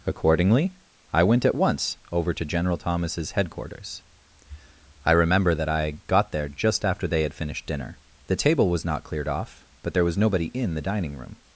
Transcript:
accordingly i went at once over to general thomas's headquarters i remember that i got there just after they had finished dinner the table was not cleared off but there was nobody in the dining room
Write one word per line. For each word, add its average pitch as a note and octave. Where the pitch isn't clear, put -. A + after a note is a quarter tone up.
accordingly F#2+
i E2+
went G#2+
at B2+
once C3
over E2+
to E2
general F2
thomas's E2+
headquarters -
i E2+
remember E2+
that D#2
i D#2
got G2
there D2
just D#2
after F#2
they D#2+
had D2+
finished D2+
dinner C#2
the F#2+
table C#3
was F2
not D#2+
cleared D2+
off D#2
but E2+
there F2+
was F2
nobody F#2+
in A2
the D#2
dining E2
room A#1+